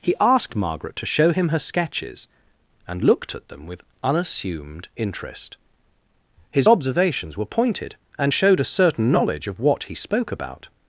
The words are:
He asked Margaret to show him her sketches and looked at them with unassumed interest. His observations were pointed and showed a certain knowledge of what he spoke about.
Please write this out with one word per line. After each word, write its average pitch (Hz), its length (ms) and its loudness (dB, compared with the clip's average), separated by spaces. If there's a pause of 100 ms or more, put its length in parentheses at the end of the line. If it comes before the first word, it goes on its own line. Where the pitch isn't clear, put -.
He 180 180 2
asked 240 360 2
Margaret 85 420 -4
to - 80 -8
show 160 260 2
him 170 200 0
her 156 100 0
sketches - 680 -6 (600)
and 90 160 -4
looked - 320 2
at - 140 -14
them 73 160 -16
with 90 180 -12 (180)
unassumed 85 960 -4
interest. - 640 -6 (920)
His 143 200 4
observations 143 680 2
were 104 80 -2
pointed - 520 -2 (220)
and 139 140 2
showed 190 280 4
a 131 60 2
certain 147 460 2
knowledge 123 360 2
of 98 120 -8
what 131 260 0
he - 100 -10
spoke - 360 -2
about. - 360 -8 (220)